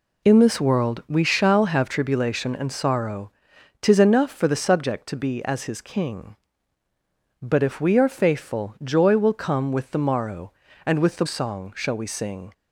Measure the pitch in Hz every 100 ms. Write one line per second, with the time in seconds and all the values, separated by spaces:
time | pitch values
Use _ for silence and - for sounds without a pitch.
0 | _ _ 208 220 233 - 139 127 120 117
1 | - 151 160 - 196 202 214 151 131 -
2 | 135 131 120 - 127 127 139 - 139 127
3 | 113 101 101 _ _ _ _ _ - 196
4 | 202 233 285 - 160 143 - 180 135 107
5 | - 131 135 123 - 135 - 113 - 208
6 | 156 101 - 107 _ _ _ _ _ _
7 | _ _ _ _ 123 147 135 - 160 220
8 | 262 - 180 147 - 117 104 - 135 156
9 | 185 214 214 214 - 139 135 135 131 151
10 | 143 127 110 92 92 _ _ - - 160
11 | 165 - 165 - 123 98 92 - - 113
12 | 110 - 104 95 92 _ _